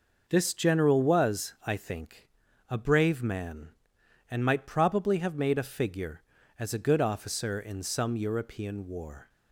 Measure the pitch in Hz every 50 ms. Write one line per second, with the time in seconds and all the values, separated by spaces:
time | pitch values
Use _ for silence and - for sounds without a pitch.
0 | _ _ _ _ _ _ - 180 180 - - - - 165 160 160 156 147 139 135
1 | 131 143 170 175 143 113 104 98 - - - _ - - 107 98 - - 95 82
2 | 80 - - - _ _ _ _ _ _ _ _ _ _ 127 117 113 139 147 151
3 | 160 165 160 127 123 110 98 92 90 85 80 78 76 80 _ _ _ _ _ _
4 | _ _ _ _ _ _ 123 120 123 131 135 135 - - - 156 160 175 180 208
5 | 185 202 196 175 175 185 156 147 139 139 143 139 127 - - - 131 104 87 95
6 | 92 80 78 - _ _ _ _ _ _ _ - 117 104 - 110 104 143 151 156
7 | 135 110 107 - - 104 - - - 107 101 104 - 110 101 95 90 - - -
8 | 120 117 117 110 107 107 110 117 113 - - - 104 101 101 101 95 90 92 87
9 | 82 78 73 69 - _ _ _ _ _